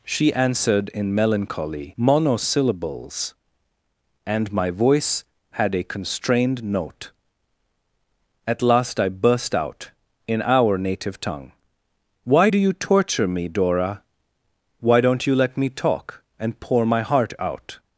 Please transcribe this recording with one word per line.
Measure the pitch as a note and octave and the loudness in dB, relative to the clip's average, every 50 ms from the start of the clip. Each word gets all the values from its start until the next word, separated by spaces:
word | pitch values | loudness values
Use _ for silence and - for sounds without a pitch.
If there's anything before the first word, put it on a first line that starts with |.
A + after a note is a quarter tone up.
| _ | _
She | - - - D3+ D3+ - | -8 -2 2 2 2 2
answered | B2+ C3 B2+ B2 - - A#2 G#2 G2+ G2+ G2 | 2 0 0 0 0 2 2 2 2 0 -2
in | - G#2 G2+ G2 G2 | -6 -4 -2 -2 0
melancholy | G#2+ A2 A2 A2 G2+ G2 - - - D#2 D#2 D#2 D2 C#2+ D2 - | 2 2 2 0 0 -2 -4 -6 -6 -6 -6 -6 -8 -10 -12 -6
monosyllables | - A#2 C3 C#3 D#3 D#3+ D3 A#2+ A2 - - - D3 C3+ B2 G2+ F2 E2+ D#2 C#2 B1 B1 - - - - - _ _ _ _ _ _ _ _ _ _ _ _ _ _ _ _ _ _ _ | 0 2 2 2 2 2 0 -2 -2 -2 -2 0 0 0 0 0 -2 -6 -8 -8 -8 -12 -12 -8 -8 -8 -8 _ _ _ _ _ _ _ _ _ _ _ _ _ _ _ _ _ _ _
and | G#2 G#2+ A2 A2 G2 | -4 -2 -2 -2 -2
my | G2+ F#2+ F#2 F#2 | -2 -2 -2 -2
voice | F2 F#2+ A#2 C3+ C#3+ D3 - - - - - _ _ _ _ _ | 0 2 4 4 4 4 2 -2 -4 -4 -8 _ _ _ _ _
had | - - A2 G2+ F#2+ | -4 -2 -2 0 0
a | F2+ F2+ | -4 -4
constrained | _ - G2+ F#2 - - - - - B2 A#2+ B2 B2+ C3 B2 A2+ | _ -10 -10 -8 -8 -8 -6 -2 0 2 2 2 0 -2 -4 -4
note | G2+ G2+ F#2+ E2 - - _ - - _ _ _ _ _ _ _ _ _ _ _ _ _ _ _ _ _ _ _ _ _ _ _ _ _ _ _ | -4 -2 -2 -4 -6 -12 _ -20 -20 _ _ _ _ _ _ _ _ _ _ _ _ _ _ _ _ _ _ _ _ _ _ _ _ _ _ _
At | A2+ A#2 - | -4 -2 2
last | B2 A#2+ A#2 A#2+ B2+ - - - | 4 4 4 4 2 0 -2 -2
I | G2+ F#2+ | -2 -2
burst | F#2+ F#2+ G2+ A#2+ B2 A#2+ - - - | -2 2 2 2 2 2 -2 -4 -4
out, | F2 D2+ C#2+ - _ - - _ _ _ _ _ _ _ | -4 -4 -6 -10 _ -20 -20 _ _ _ _ _ _ _
in | - A2+ A2 | -4 -4 -2
our | - - B2+ C3 A#2+ G#2+ G2 | 0 2 4 4 4 2 2
native | F#2 F#2+ F#2+ F#2+ - - G#2 F#2+ - | 0 -2 -4 -4 -4 -6 -10 -8 -6
tongue: | - - E2 C#2+ C2 C2+ _ _ _ _ _ _ _ _ _ _ _ _ _ _ _ | -8 -8 -8 -8 -12 -18 _ _ _ _ _ _ _ _ _ _ _ _ _ _ _
"Why | B2 C3 D#3+ F#3+ | 2 4 4 4
do | A3 G3 | 4 2
you | G3+ G3 G3 F3+ | 2 2 0 0
torture | _ - - G3 G3 F#3+ - - - A2 | _ 0 2 2 2 2 0 -2 -2 -2
me, | F#2 F2+ F2+ F2 E2 | 0 0 -4 -4 -4
Dora? | E2 G2+ F#2 F2+ F2 F2+ F2+ F#2+ G#2 G2+ _ _ _ _ _ _ _ _ _ _ _ _ _ _ _ _ | -2 0 0 2 2 0 -2 -2 -6 -10 _ _ _ _ _ _ _ _ _ _ _ _ _ _ _ _
Why | A#2 A#2 A#2+ A#2+ | 2 4 4 6
don't | A#2+ B2+ B2+ A#2+ - | 6 4 0 0 0
you | C#3 C3+ | 0 2
let | B2+ C3 B2 - | 2 2 0 0
me | C#3+ C3+ C3 | -2 -2 -2
talk | C3 - - D#3+ F#2 C#2 - - - - _ _ _ _ | -4 -2 -2 -2 -2 -2 -6 -16 -20 -20 _ _ _ _
and | A2 A2+ G#2+ _ | -6 -6 -6 _
pour | - - B2+ A#2+ A2+ | -4 0 2 2 4
my | A2+ A#2 A2+ | 2 0 0
heart | A2 - D3 C3+ A#2 - - - | 0 2 2 2 2 0 -4 -6
out?" | F#2 F2 C#2 - _ - - - _ _ _ | -6 -6 -6 -8 _ -20 -20 -20 _ _ _